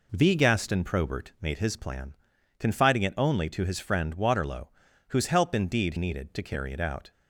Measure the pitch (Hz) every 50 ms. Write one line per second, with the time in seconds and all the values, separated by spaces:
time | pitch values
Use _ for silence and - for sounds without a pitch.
0 | _ _ 104 90 151 185 190 151 143 120 113 101 - - 107 95 87 - - 92
1 | 82 67 67 64 - - _ _ 95 78 73 - 110 113 - - - 78 65 65
2 | 67 69 73 _ _ _ _ _ _ _ _ _ - 113 104 - 135 135 131 113
3 | 98 95 - - 131 156 151 98 80 80 - - 92 90 92 - - - 104 90
4 | 80 80 80 90 104 117 127 107 78 71 64 64 65 - _ _ _ _ _ _
5 | _ _ - 127 120 - 165 180 175 170 - 107 98 85 113 117 101 85 80 87
6 | 87 90 78 69 67 - _ - 87 - - 69 67 65 67 - 85 80 67 -
7 | - - _ _ _